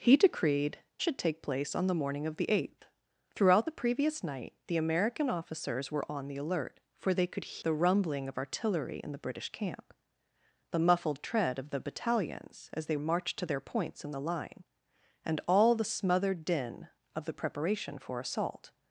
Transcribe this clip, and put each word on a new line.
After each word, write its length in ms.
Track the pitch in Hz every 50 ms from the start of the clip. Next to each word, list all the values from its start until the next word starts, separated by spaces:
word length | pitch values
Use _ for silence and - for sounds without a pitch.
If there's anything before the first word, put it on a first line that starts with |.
He 160 | - 240 254
decreed 600 | 294 - - - - - 151 143 143 143 147 - - _ _ _ -
should 160 | - 339 262
take 240 | - - 165 151 _
place 340 | - - 131 135 143 - -
on 120 | - 185
the 80 | 190 180
morning 320 | 165 143 139 139 143 151
of 80 | 156 156
the 120 | - 185 -
eighth. 340 | 214 185 139 - _ _ - _ _ _ _ _ _ _ _ _ _
Throughout 300 | - 202 180 180 208 226
the 80 | 320
previous 540 | - - - 240 240 - 277 311 302 - -
night 300 | 156 139 131 107 - _ _ _
the 80 | - 170
American 540 | 165 160 160 160 165 196 233 - - 294 269
officers 600 | 190 170 165 - 160 - - - 120 127 139 -
were 140 | 151 147 - -
on 160 | 151 143 135
the 80 | 139 139
alert, 460 | 139 143 160 185 160 120 - _ _ _ _ _
for 200 | _ - 190 180
they 140 | 170 180
could 340 | 180 - - - - - - -
the 100 | 165 156
rumbling 560 | 151 170 180 190 202 185 170 143 139 135 135
of 80 | -
artillery 640 | 131 139 - - - - 220 190 160 127 107 73 76 -
in 80 | -
the 60 | 143
British 320 | 131 - 131 127 - - -
camp, 460 | - - 214 180 - - _ _ - _ _ _ _ _ _ _ _ _ _ _ _ _ _ _
the 100 | - 165
muffled 440 | 165 175 175 170 - 160 147 - -
tread 340 | - - 226 185 131 127
of 140 | - 131 147
the 100 | - 135
battalions 880 | 135 143 - - - 233 240 226 175 87 69 - - - - - - - -
as 100 | 160 151
they 100 | - 156
marched 400 | 143 147 160 165 180 - - -
to 80 | - 180
their 140 | 147 143 139
points 440 | _ - - 226 170 - - - -
in 60 | 147
the 120 | 147 139
line, 420 | 139 160 175 156 107 - - - - _ _ _ _ _ _ _ _ _ _ _ _
and 180 | - 160 151 -
all 280 | - 185 196 220 233 240
the 80 | 220 214
smothered 600 | - - - - 180 180 185 190 196 190 170 156
din 440 | - 175 147 123 117 - - - - _ _ _ _ _
of 120 | 165 151
the 80 | - 147
preparation 680 | - - 147 - 147 151 180 214 202 - - 151 -
for 200 | - - 127 123
assault. 520 | 127 - - 226 190 - - - - - _ _ _ _